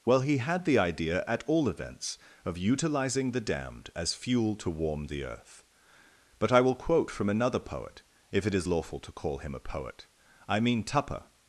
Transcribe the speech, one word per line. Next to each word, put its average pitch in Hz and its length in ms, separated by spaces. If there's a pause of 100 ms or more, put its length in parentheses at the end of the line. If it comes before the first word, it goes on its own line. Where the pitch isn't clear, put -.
Well, 127 180
he 143 160
had 170 280
the 131 140
idea 85 480
at 117 180
all 156 240
events 65 480 (260)
of 87 140
utilizing 131 760
the 120 100
damned 67 540
as 85 200
fuel 113 420
to - 120
warm 78 380
the 71 160
earth. - 400 (760)
But 107 120
I 127 100
will 127 140
quote - 360
from 101 180
another 110 300
poet - 420 (300)
if 98 160
it 98 80
is 87 120
lawful 82 340
to - 120
call 71 280
him 69 140
a 64 60
poet. - 480 (400)
I 104 120
mean 117 240
Tupper. - 400 (240)